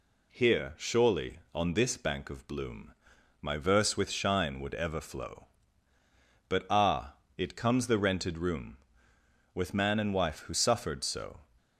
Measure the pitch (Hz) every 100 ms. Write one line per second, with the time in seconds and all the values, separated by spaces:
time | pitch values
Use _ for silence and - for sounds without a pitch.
0 | _ _ _ - 120 85 67 78 - 117
1 | 120 85 64 - _ 78 85 82 127 -
2 | 78 69 - 69 - 71 65 55 - -
3 | _ _ _ _ 73 76 80 101 107 -
4 | 95 - 101 98 78 67 69 - 82 78
5 | - 69 57 - - _ _ _ _ _
6 | _ _ _ _ _ 95 - 104 98 71
7 | 67 - _ - 90 - 113 127 123 110
8 | 98 92 95 82 87 78 57 - _ _
9 | _ _ _ _ _ 98 92 101 101 107
10 | 104 95 82 - - 85 - 117 90 69
11 | - - 50 - _ _ _